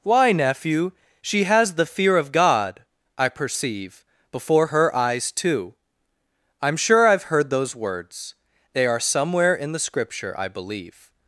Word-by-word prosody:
"Why, 245 +4 +5
nephew, 160 +2 -1 0.3
she 205 -1 0
has 215 -1 +3
the 165 0 +1
fear 190 +3 +2
of 145 -5 -1
God, 155 - +2 0.4
I - - +2
perceive, 100 -4 -6 0.3
before 155 +5 +1
her 155 +1 +1
eyes 120 -1 -1
too! - - -3 0.9
I'm 145 +3 -1
sure 225 +8 +5
I've 200 -4 +5
heard 150 -4 0
those 130 -2 -2
words. 90 -6 -9 0.4
They 130 -1 +1
are 115 -1 -1
somewhere 175 +7 +2
in 145 -1 -6
the 165 - -5
Scripture, - - -5
I 95 - -4
believe! 95 -1 -12
155 Hz, 150 wpm, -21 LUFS, 120-180 Hz, 0.9 s, Why